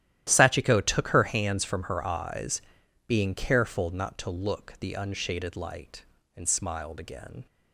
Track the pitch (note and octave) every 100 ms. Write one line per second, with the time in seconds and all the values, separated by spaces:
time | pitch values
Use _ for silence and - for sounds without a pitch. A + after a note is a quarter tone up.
0 | _ _ - - C3 - - G#2+ - -
1 | - C#3 G#2+ A2+ G#2 G2+ - F#2+ F#2 F2
2 | F#2 E2 - - A1 - - _ _ _
3 | - A2+ G2 F#2 - B2+ A2+ - F2 F2+
4 | F#2+ - - F2 G2+ F#2 - - F#2+ G2
5 | G2 G2 - F2 F2 F2+ E2+ E2 C#2+ -
6 | - _ _ - F2 - F#2 D#2+ D#2 D#2+
7 | E2 B1+ - - - _ _